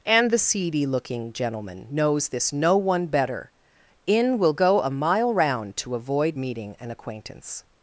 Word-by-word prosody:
And 230 +2 +5
the 235 - +4
seedy 170 -9 +1
looking 125 -3 -5
gentleman 110 -6 -7
knows 150 0 0
this 125 -1 -1
no 165 +6 +3
one 185 -3 0
better 135 -5 -2 0.6
in 235 +4 +2
will 165 -5 +3
go 185 +5 +4
a 135 - -2
mile 180 - +1
round 125 - -1
to 125 0 -4
avoid 140 +5 -2
meeting 115 -6 -8
an 120 -1 -12
acquaintance. 115 -2 -11
145 Hz, 160 wpm, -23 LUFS, 120-180 Hz, 0.6 s, And